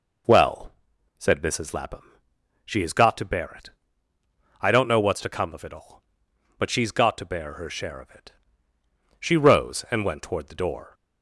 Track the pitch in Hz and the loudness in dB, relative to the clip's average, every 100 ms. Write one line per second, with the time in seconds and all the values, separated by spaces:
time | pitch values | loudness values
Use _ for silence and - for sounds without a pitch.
0 | _ _ - 107 71 - - _ _ _ | _ _ 4 6 6 -2 -16 _ _ _
1 | _ _ - 78 80 - 80 78 67 - | _ _ 0 0 0 -6 -8 -10 -10 -16
2 | _ _ _ _ _ _ - 107 82 - | _ _ _ _ _ _ -6 -4 -2 4
3 | 117 - 95 92 76 - - _ _ _ | 2 2 -6 -6 -6 -14 -20 _ _ _
4 | _ _ _ _ _ _ 101 117 123 113 | _ _ _ _ _ _ 2 4 4 2
5 | 101 92 - - 90 - 80 80 - - | 2 0 -6 -6 -6 -6 -16 -18 -20 -20
6 | _ _ _ _ _ _ 104 - 113 - | _ _ _ _ _ _ -4 -2 -2 2
7 | 117 - 98 87 76 73 80 - 87 67 | 0 0 -10 -8 -10 -12 -12 -10 -10 -12
8 | 65 - - _ _ _ _ _ _ _ | -18 -20 -20 _ _ _ _ _ _ _
9 | _ _ - 165 143 95 62 - - 113 | _ _ 0 6 8 6 4 -10 -4 -2
10 | 98 73 - 85 73 80 90 67 - _ | -2 -4 -8 -8 -8 -6 -6 -6 -14 _
11 | _ _ | _ _